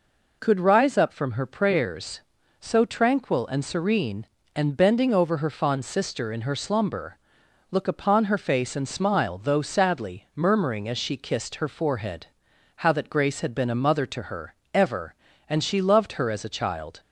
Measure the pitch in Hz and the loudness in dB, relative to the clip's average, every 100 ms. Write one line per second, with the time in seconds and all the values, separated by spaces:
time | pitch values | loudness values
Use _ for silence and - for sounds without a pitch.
0 | _ _ _ _ - 190 180 214 277 214 | _ _ _ _ 0 4 6 6 6 4
1 | 165 - 135 110 131 - 202 175 110 80 | 2 0 -4 -2 -6 0 2 2 0 -6
2 | - - _ _ _ _ - 226 233 - | -12 -14 _ _ _ _ 0 2 2 2
3 | 233 269 - 143 113 139 135 175 180 226 | 2 2 0 -2 0 -4 -2 -4 0 0
4 | 127 101 107 _ _ - 147 135 190 233 | 0 -6 -12 _ _ -2 -2 4 4 4
5 | 262 202 165 160 151 - 151 135 123 190 | 2 2 2 0 -2 0 0 0 -2 -4
6 | 190 - 117 113 120 143 - 214 202 98 | -4 -6 -6 -4 -4 -4 -2 0 0 -4
7 | 80 - _ _ _ _ _ 185 185 - | -10 -16 _ _ _ _ _ -2 -2 -2
8 | - 208 202 202 - 131 127 143 135 - | 2 2 2 -2 0 0 0 -4 -6 -2
9 | 190 196 107 90 123 147 143 - 185 156 | 0 2 0 -2 0 0 0 2 2 0
10 | 101 90 _ - 180 214 156 107 104 123 | -6 -10 _ -2 2 2 0 -2 -4 -6
11 | - 139 - 139 - - 151 - 156 120 | -4 -6 -2 -4 -4 -6 -8 -2 -2 -2
12 | 104 82 - _ _ _ _ - 165 151 | -4 -8 -14 _ _ _ _ 0 2 2
13 | - 151 139 - 147 117 120 120 143 151 | 0 2 2 0 -4 -2 0 2 2 2
14 | 131 - 104 90 78 _ _ 196 175 104 | -2 -6 -8 -10 -10 _ _ 2 2 0
15 | 82 _ _ _ _ 156 - 196 185 214 | -8 _ _ _ _ -2 0 0 4 4
16 | 208 - 120 107 110 - 107 82 78 - | 2 -4 -2 -2 -8 -4 -4 -4 -10 -16
17 | _ | _